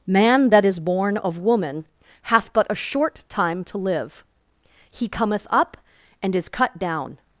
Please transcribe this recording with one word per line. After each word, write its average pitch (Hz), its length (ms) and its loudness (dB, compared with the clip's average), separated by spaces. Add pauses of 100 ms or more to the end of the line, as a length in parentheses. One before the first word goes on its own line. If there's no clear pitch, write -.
Man 233 420 4
that 208 160 6
is 185 140 2
born 185 380 -2
of 175 200 -4
woman 175 480 -2 (380)
hath - 300 0
but 214 180 4
a 208 100 -4
short - 480 -4
time 180 360 -2
to - 120 -10
live.... 175 480 -4 (640)
He - 180 -6
cometh 208 440 -2
up 294 260 0 (460)
and 196 120 -2
is 175 140 -2
cut - 300 -2
down. 151 400 -6 (200)